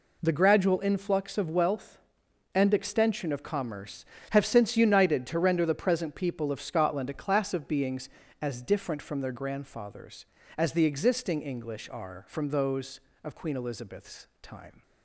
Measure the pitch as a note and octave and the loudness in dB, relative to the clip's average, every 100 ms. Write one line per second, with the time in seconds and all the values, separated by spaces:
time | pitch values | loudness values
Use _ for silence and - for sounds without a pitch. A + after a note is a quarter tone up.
0 | _ _ D#3+ D3 F#3+ G#3 F#3 F#3 G3+ G3 | _ _ -2 2 6 6 4 2 2 0
1 | - G3 G3 - E3 E3+ F3 G#3 - - | 0 0 0 -4 0 2 2 0 -8 -20
2 | _ _ _ _ _ F#3 G3+ F3 - - | _ _ _ _ _ 2 4 4 0 2
3 | A3+ - E3+ C#3+ - D3+ B2 G2+ G#2 - | 2 0 -4 -4 -4 -4 -4 -8 -12 -16
4 | - - - G#3+ - A#3+ A#3 A3 A3+ G3+ | -20 -20 2 4 6 4 4 4 6 6
5 | F#3 C#3+ B2 E3 F#3 F3 E3 D#3+ - E3+ | 6 2 0 2 2 4 2 0 0 0
6 | D#3+ - F3+ E3+ D3 C#3 - E3 D#3 C#3+ | -2 -2 -4 -2 -4 -4 -2 2 2 0
7 | B2+ C#3 - G3+ G3+ E3+ C#3+ D3 C3 C3 | -4 -6 0 0 0 -6 -2 -2 -2 -4
8 | - - - _ D3 B2 B2 G3+ - D3+ | -10 -20 -20 _ -6 -6 -2 -2 -2 -8
9 | - C#3+ C3 B2+ C3+ C#3 C#3 A#2 G#2 - | -6 -6 -4 -6 -6 -6 -10 -12 -12 -12
10 | G2+ - - _ - - D#3+ E3+ D#3 C#3 | -16 -18 -20 _ -14 -2 0 2 2 4
11 | G#3 B3 - D3+ C#3+ B2 A2+ G#2+ - A#2+ | 0 0 -4 -4 -4 -8 -8 -10 -10 -10
12 | F#2+ F#2 - - D3 C#3+ C3+ C3+ B2+ - | -10 -12 -10 -6 -2 0 0 -2 -6 -16
13 | _ _ D3+ - E3 C3+ B2 A#2 G#2+ F#2+ | _ _ -14 -8 -6 -4 -4 -6 -10 -14
14 | - - - _ - A3 - - _ _ | -16 -20 -20 _ -18 -18 -18 -20 _ _